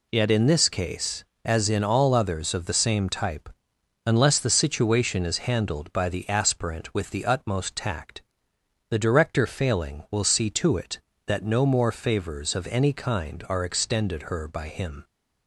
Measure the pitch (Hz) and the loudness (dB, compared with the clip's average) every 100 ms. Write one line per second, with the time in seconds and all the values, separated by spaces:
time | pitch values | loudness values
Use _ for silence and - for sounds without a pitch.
0 | _ 113 107 107 120 165 - - 87 - | _ 0 4 6 6 4 2 0 -6 -6
1 | - - - _ - 113 101 107 101 120 | -8 -8 -14 _ 0 2 2 2 2 4
2 | 139 123 98 80 82 90 87 - 117 107 | 4 4 2 -2 -2 -4 -2 0 2 0
3 | 95 - 101 76 - - _ _ _ _ | 0 -2 -4 -4 -14 -20 _ _ _ _
4 | - 113 139 - 117 - 151 - 113 117 | 2 4 4 2 0 0 0 0 2 2
5 | 120 95 87 - - 120 104 76 78 95 | 2 -2 -2 -4 -2 -2 -2 -4 -6 -4
6 | 90 90 - 104 - - 82 82 - 101 | -2 -4 -2 0 0 -2 -6 -8 -6 -6
7 | 95 98 - 135 - 95 - - 107 80 | -4 -4 0 -2 0 -4 -4 -6 -6 -6
8 | - - _ _ _ _ _ _ _ 110 | -12 -20 _ _ _ _ _ _ _ 0
9 | 113 131 160 - 113 - 135 98 73 73 | 4 4 4 0 -2 -2 0 0 -2 -10
10 | - 104 98 - 110 - 175 95 - - | -6 -2 0 2 0 0 0 0 -4 -14
11 | _ _ - 101 98 113 139 127 117 - | _ _ -4 -2 0 2 4 4 2 0
12 | 127 107 82 73 78 95 87 120 143 139 | -2 -2 -2 -6 -4 -4 -2 0 0 0
13 | - 107 76 87 - 92 90 - - 113 | -4 -4 -4 -10 -4 -4 -2 -4 -2 -2
14 | 104 80 - 85 78 80 78 - 87 71 | -2 -4 -6 -6 -6 -8 -8 -8 -8 -8
15 | - _ _ _ | -18 _ _ _